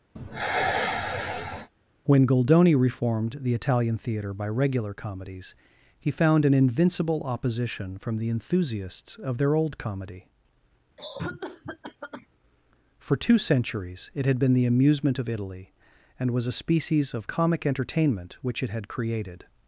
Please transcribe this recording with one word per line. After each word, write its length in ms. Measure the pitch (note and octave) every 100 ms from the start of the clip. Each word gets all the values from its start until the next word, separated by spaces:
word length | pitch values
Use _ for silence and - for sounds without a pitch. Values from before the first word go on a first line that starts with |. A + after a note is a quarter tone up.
| _ - - - - - A#3+ - - - - - - - - - - _ _ _ -
When 180 | C#3
Goldoni 520 | C3 C3 B2 E3 F3 C#3+
reformed 640 | B2+ - A#2+ A2+ A2+ D3
the 120 | B2+
Italian 460 | A#2+ - B2 A#2 A2+
theatre 340 | - G#2+ G2+
by 160 | G2 G#2
regular 460 | A2+ C#3 B2+ G#2
comedies, 640 | G2+ A2 F#2+ F#2+ F#2 - - _ _ _ _
he 140 | D3+
found 340 | - D#3+ D#3 C#3+
an 80 |
invincible 680 | C3+ C3 A#2+ F3+ - E3 D#3
opposition 720 | C#3 A#2+ B2+ A2+ A#2+ - F#2+ F#2+
from 200 | - A2
the 120 | A2+
enthusiasts 840 | A#2 - F#3 D#3 A2 F#2 - - -
of 220 | E3 A#2+
their 180 | C#3+ D3+
old 200 | D#3+ -
Comedy: 520 | A2+ G2 F#2+ F#2 _ _ _ _ _ _ _ _ - - F4+ - F#4+ - - F4 D#4 _ - - _ _ _ _ _ _ _ _
for 180 | - C#3+
two 220 | - A#3
centuries 720 | - C3+ A#2 G#2+ F2+ F2+ -
it 140 | C#3+ C3+
had 120 | B2+
been 140 | C3
the 140 | B2+ B2
amusement 520 | A#2+ C#3 D3 C#3+ B2+
of 120 | B2
Italy, 400 | A2 F#2+ F#2 G2 _ _ _ _ _
and 120 | B2+
was 160 | B2 A#2+
a 60 |
species 640 | - - E3 - D#3 C#3
of 160 | A#2 -
comic 360 | - E3 E3
entertainment 720 | D3 C3+ B2 E3 D#3 G2 F2 -
which 220 | B2 -
it 80 | A#2+
had 180 | A2+ G2+
created. 560 | - A2+ A2+ F#2+ F2 - _